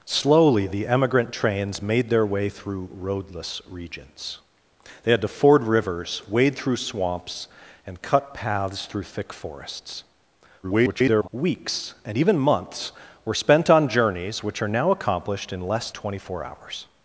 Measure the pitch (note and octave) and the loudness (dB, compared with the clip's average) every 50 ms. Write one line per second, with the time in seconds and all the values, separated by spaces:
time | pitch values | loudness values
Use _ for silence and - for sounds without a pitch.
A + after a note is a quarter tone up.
0 | _ - - - - C#3 D3 D#3+ E3 D3+ B2 G#2 G2 F#2 F#2+ G2+ G#2 - B2 C3 | _ -4 -6 -2 4 6 6 8 8 6 6 4 2 0 -4 -4 0 0 2 2
1 | C3+ B2 B2 B2+ A#2 A#2+ - - - A2+ G2+ G2 G2+ G2+ F#2+ - G2+ G#2 A2+ A#2+ | 2 2 2 0 0 0 -4 -2 0 0 0 0 -4 -4 -6 -6 -2 0 0 0
2 | B2 A2 A#2 A2+ A2 G2+ G2+ G2 G2+ G2+ - - - G2+ G2 F#2+ F#2 F2+ - F#2+ | 2 2 2 2 2 2 0 -2 -2 -4 -6 -6 -8 -8 -6 -6 -8 -10 -12 -8
3 | F2+ F#2+ G2 G2 F#2 E2 F2+ E2 D#2+ - - - - - F2+ F2 F2 E2 - D2 | -6 -4 -4 -4 -6 -10 -12 -12 -10 -10 -12 -12 -14 -14 -14 -12 -12 -12 -12 -16
4 | C#2 C#2 _ - - - - - _ _ _ _ _ _ _ _ _ - - - | -16 -20 _ -14 -14 -14 -14 -14 _ _ _ _ _ _ _ _ _ -20 -20 -4
5 | - A2+ A#2 G#2+ G#2 G#2 - - - C#3+ D3 C#3+ A#2 A2 A2 A2+ G#2 F#2+ F2 E2+ | 2 2 2 2 2 -4 -2 4 6 8 8 8 6 4 2 2 2 0 -6 -6
6 | F2 - - - - G2 G2+ A#2 C3 C#3+ C3+ - - C3+ B2 A#2 - - - G#2 | -6 -8 -10 -10 -8 -2 2 2 2 2 0 -2 -2 -2 -2 -2 -4 -8 -4 -2
7 | F#2 F2+ F2+ F2 - - - - - - - - - - - _ _ G2 F#2 F2+ | -2 -2 -2 -6 -8 -12 -14 -14 -14 -16 -18 -20 -20 -20 -20 _ _ -14 -14 -12
8 | - - C#3+ C#3+ - - - - A2+ A2+ G#2 G2+ G2 F#2+ G2 F#2+ - - - G#2 | -2 2 2 2 2 -2 -14 -8 -6 -4 -2 -2 -2 -4 -6 -8 -12 -6 -8 -8
9 | F2+ - - - G2+ - - - - E2+ D2 C#2 - - - - _ - - - | -8 -6 -8 -10 -10 -10 -12 -12 -12 -12 -12 -12 -14 -14 -14 -14 _ -14 -16 -16
10 | - _ _ _ _ _ _ _ _ _ _ _ - F#2 G2 A2 - - F#3+ - | -18 _ _ _ _ _ _ _ _ _ _ _ -6 0 4 4 4 4 4 2
11 | C3 C3 A2 G#2+ G#2 - - A#2+ D#3 F#3 C3 - - - - - - - - _ | 4 4 4 2 2 0 -6 -2 -2 -2 -2 -2 -6 -8 -8 -8 -8 -12 -16 _
12 | _ A#2 G#2+ B2 D#3+ - G3+ D3 C3 D3 C3 F2+ F#2 - - - - - - - | _ -6 -4 0 2 2 2 4 4 4 2 2 0 -8 -12 -12 -12 -12 -14 -18
13 | - - - _ _ A2+ G#2 - - - C#3+ D#3+ E3 - E3 D#3+ D#3 C3 G#2+ B2 | -20 -20 -20 _ _ -4 -4 -2 4 6 6 6 8 6 6 6 6 4 2 2
14 | A#2 G#2+ F#2 F2 F2 G2 A2 - - G#2 - - A2+ G#2 G#2+ A#2 C#3 F3+ F#3+ F#3 | 2 2 0 -2 -6 -6 -8 -6 -6 -6 -4 -4 -4 -2 0 0 2 0 0 0
15 | - - F#2+ E2+ - - G2+ G2 - - G2 F#2 F2+ F2+ G#2+ A2+ - - - - | 0 0 0 0 -2 -4 -4 -4 -4 -8 -8 -6 -4 -2 -4 -4 -4 -8 -12 -8
16 | - G#2 G2 G2 - - F#2 E2+ C#2 C2+ C#2 - - - - - - _ _ _ | -6 -6 -6 -6 -8 -8 -8 -8 -8 -10 -12 -16 -16 -14 -14 -14 -14 _ _ _